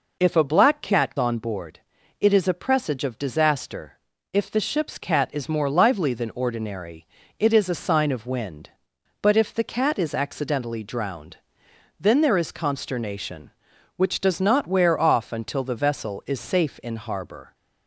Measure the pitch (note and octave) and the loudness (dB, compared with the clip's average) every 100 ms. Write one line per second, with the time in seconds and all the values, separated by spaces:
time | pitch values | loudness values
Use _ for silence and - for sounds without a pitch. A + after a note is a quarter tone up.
0 | _ _ F3+ E3+ C#3 E3 B3+ - - F3+ | _ _ 4 4 4 6 6 4 0 2
1 | C3+ - A#2+ A#2 A#2 G2+ E2 - _ _ | 2 0 0 0 -2 -4 -6 -14 _ _
2 | _ _ G3+ G3 F#3 F3+ - C4 - C#3 | _ _ 4 4 2 -2 0 0 0 -2
3 | C3+ A2+ C3+ D3 D#3 C#3+ - F#2+ D2+ _ | -4 -4 -4 2 2 2 -4 -10 -12 _
4 | _ _ _ G3 - G#3+ - D4 D4+ - | _ _ _ -4 0 -4 -2 -2 -4 -8
5 | - D#3 C#3 D3 C3+ D#3 C#3 D3+ A3+ G#3+ | 0 0 2 -4 -4 -2 0 4 4 4
6 | D3+ A#2 A#2 B2 B2 A2+ G#2+ F#2+ E2+ E2 | -2 -2 -4 -2 -4 -2 -6 -6 -8 -12
7 | _ _ _ _ G#3+ G#3+ F3+ E3+ - D#3+ | _ _ _ _ 4 4 2 -4 0 2
8 | D3+ B2+ A#2 B2+ G2+ D2+ - _ _ _ | 2 -2 -2 -4 -4 -8 -18 _ _ _
9 | _ _ G#3 G#3 A3 - A3+ A#3 C4+ D4+ | _ _ 2 2 0 -4 -4 -2 -2 0
10 | D#3+ C3 C#3+ - C#3 C#3+ A#2 A#2 G#2+ B2 | -2 -2 -4 -6 -2 -2 -2 -6 -6 -4
11 | G2+ E2+ D#2 - _ _ _ _ _ _ | -4 -6 -12 -20 _ _ _ _ _ _
12 | E3 C4 D#4 F#3+ E3 - D#3 C#3 - B2 | 2 4 4 2 0 -2 -2 -2 -4 -4
13 | A2 G2+ - E2 D2+ _ _ _ _ - | -4 -6 -8 -12 -14 _ _ _ _ -2
14 | F#3 - F#3+ F#3 F#3+ A#3 E3 F#3 F3 D#3 | -2 2 0 2 2 2 0 2 2 4
15 | D#3 B2+ - A2+ A2 C#3 B2+ A2+ C#3+ C#3+ | 2 2 0 -8 -4 -4 -4 0 0 -2
16 | A2 G2 - C3+ - F#3 D#3 - A#2+ A2+ | -8 -8 -6 -6 0 0 0 -4 -8 -8
17 | A2+ G2 F2+ D2+ C2 _ _ _ | -4 -6 -6 -14 -18 _ _ _